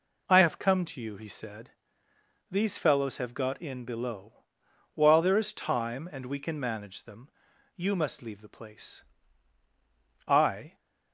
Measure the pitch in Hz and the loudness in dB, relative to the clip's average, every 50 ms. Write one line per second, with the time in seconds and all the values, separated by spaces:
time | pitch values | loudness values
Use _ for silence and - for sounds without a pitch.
0 | _ _ _ _ _ - 185 185 180 160 - _ - 196 190 185 175 - - 131 | _ _ _ _ _ 6 6 8 8 6 2 _ 2 2 2 2 0 -4 -6 -8
1 | 113 110 104 98 110 104 - - - 104 104 107 120 - _ _ _ _ _ _ | -8 -8 -8 -8 -10 -10 -10 -10 -10 -10 -12 -14 -16 -18 _ _ _ _ _ _
2 | _ _ _ _ _ _ _ _ _ _ 180 202 220 208 - - - 165 143 139 | _ _ _ _ _ _ _ _ _ _ -2 0 0 0 -2 2 4 4 4 4
3 | 139 135 - - 131 120 120 - 131 131 139 - 175 147 131 127 120 120 120 113 | 2 -2 -2 -4 -6 -6 -2 -2 -2 -2 -2 -4 -8 -8 -8 -8 -6 -6 -6 -4
4 | 123 123 113 95 98 110 _ _ _ _ _ _ _ _ _ _ _ _ _ - | -4 -4 -4 -6 -10 -18 _ _ _ _ _ _ _ _ _ _ _ _ _ 4
5 | 151 151 156 165 165 185 190 214 214 - - - - - 143 120 117 117 120 135 | 6 8 8 8 6 4 2 2 0 -2 -6 -6 -2 0 0 0 0 -2 -4 -6
6 | 160 175 160 135 127 123 139 143 - 170 156 151 135 120 113 107 104 98 - - | -8 -10 -10 -10 -6 -6 -6 -4 -4 -4 -4 -2 -2 -2 -4 -4 -8 -10 -14 -14
7 | - - 104 110 131 _ _ _ _ _ _ _ _ _ _ - 165 196 208 180 | -14 -14 -16 -16 -18 _ _ _ _ _ _ _ _ _ _ -4 -2 -2 0 0
8 | 160 131 - - 123 113 104 101 107 101 - - 117 110 107 - - - - - | 0 -2 -2 -6 -8 -10 -10 -10 -14 -20 -14 -14 -14 -14 -12 -10 -10 -10 -10 -10
9 | _ _ _ _ _ _ _ _ _ _ _ _ _ _ _ _ _ _ _ _ | _ _ _ _ _ _ _ _ _ _ _ _ _ _ _ _ _ _ _ _
10 | _ _ _ _ _ - 143 147 156 123 98 101 123 165 _ _ _ _ _ _ | _ _ _ _ _ 2 4 4 4 4 0 -4 -12 -16 _ _ _ _ _ _
11 | _ _ | _ _